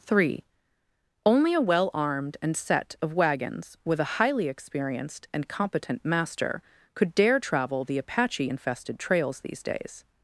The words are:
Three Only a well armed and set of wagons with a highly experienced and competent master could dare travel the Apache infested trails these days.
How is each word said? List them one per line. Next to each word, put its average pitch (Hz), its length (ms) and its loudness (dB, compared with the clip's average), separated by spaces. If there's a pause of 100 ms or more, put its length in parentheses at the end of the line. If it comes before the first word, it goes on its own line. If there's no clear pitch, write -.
Three 190 420 2 (800)
Only 285 280 6
a 339 80 2
well 180 320 4
armed 143 480 -2
and 156 160 0
set - 460 -2
of 156 100 -4
wagons 156 720 0
with 165 140 0
a - 180 -2
highly 233 300 2
experienced 139 840 -6
and 147 160 -2
competent - 560 -4
master - 600 -2 (320)
could 175 180 2
dare 233 260 4
travel 131 460 -2
the 139 140 -2
Apache 147 500 -2
infested 123 500 -4
trails 147 440 0
these - 200 -10
days. - 440 -8 (180)